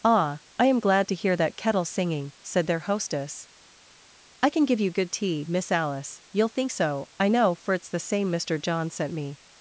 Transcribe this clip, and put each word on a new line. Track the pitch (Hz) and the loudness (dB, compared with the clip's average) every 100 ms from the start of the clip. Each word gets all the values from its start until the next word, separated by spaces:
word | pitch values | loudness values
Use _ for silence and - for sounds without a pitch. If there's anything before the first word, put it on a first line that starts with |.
"Ah, | 226 220 151 147 - - | 4 4 2 -4 -12 2
I | |
am | 262 254 | 4 4
glad | 202 190 202 | 4 4 2
to | |
hear | 180 196 | 0 0
that | 180 160 - | 2 0 0
kettle | 226 202 | 0 0
singing," | 170 - 180 151 139 - | 0 -2 -2 -2 -6 -12
said | - 180 | -2 0
their | 165 165 | 0 -2
hostess. | 156 208 - 147 143 - - - - - - - - - - - | -2 -4 -2 -6 -6 -12 -18 -20 -20 -20 -20 -20 -20 -20 -20 0
"I | 285 | 0
can | 320 | 2
give | 269 233 | 2 2
you | 196 | 2
good | 170 180 | 0 -2
tea, | - 196 156 160 | -2 -2 -2 -2
Miss | 180 - | -4 0
Alice; | 170 156 139 147 - - | 0 0 -4 -10 -16 -6
you'll | 196 226 | 0 0
think | - 262 | 0 -4
so, | - 160 139 - - | -2 -2 -2 -8 -2
I | 202 | 2
know, | 233 214 | 4 2
for | 175 - | 2 -2
it's | 185 - | -4 -2
the | 170 | -6
same | - 202 196 | -2 -2 0
Mister | 170 - 156 | -2 -2 -4
John | 175 165 165 | -2 -2 -4
sent | - 147 | -4 -6
me. | 160 143 143 - - | -4 -8 -12 -20 -20